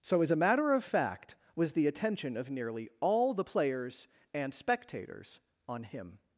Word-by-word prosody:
So, 180 -2 +2
as 165 0 +3
a - - +6
matter 245 - +5
of 265 -3 +3
fact, - - -2 0.2
was 165 -2 0
the 155 -2 +3
attention 150 - -2
of 130 +2 -6
nearly 115 -4 -6
all 230 - +3
the 195 -5 -2
players 130 -5 -2 0.3
and 140 -2 -4
spectators 245 0 -4 0.3
on 120 -1 -7
him. 95 -5 -13
150 Hz, 170 wpm, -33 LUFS, 125-205 Hz, 0.3 s, a